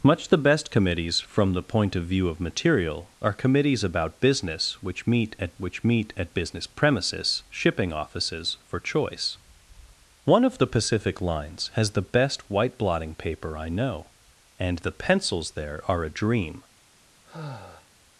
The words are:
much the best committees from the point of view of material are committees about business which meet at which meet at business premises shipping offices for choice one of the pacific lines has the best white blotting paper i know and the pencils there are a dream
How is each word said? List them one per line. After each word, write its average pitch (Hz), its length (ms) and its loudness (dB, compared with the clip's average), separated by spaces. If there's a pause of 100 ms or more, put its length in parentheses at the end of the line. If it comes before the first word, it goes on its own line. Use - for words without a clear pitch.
much 143 260 4
the 190 80 8
best 147 340 2
committees 85 480 2
from 98 340 2
the 90 80 0
point 101 340 0
of 85 120 -2
view 92 200 2
of 80 120 -4
material 87 800 0
are 107 120 2
committees 135 500 2
about 82 360 -2
business 98 600 0
which 92 240 -8
meet 113 320 2
at - 200 -6
which 90 240 -6
meet 117 320 2
at - 200 -6
business 85 340 -4
premises - 840 0
shipping 110 420 0
offices 78 720 -6
for - 140 -8
choice - 600 -4 (880)
one 202 200 6
of - 160 0
the 131 80 4
pacific 107 520 0
lines 80 540 -4
has 107 180 2
the 101 100 0
best 127 460 0
white 104 300 0
blotting 82 380 -2
paper 80 420 -6
i 80 120 -8
know 95 420 -4 (480)
and 90 180 0
the 80 140 -4
pencils 98 640 -2
there 76 320 -8
are 87 160 0
a 78 60 -4
dream 104 540 -2 (1600)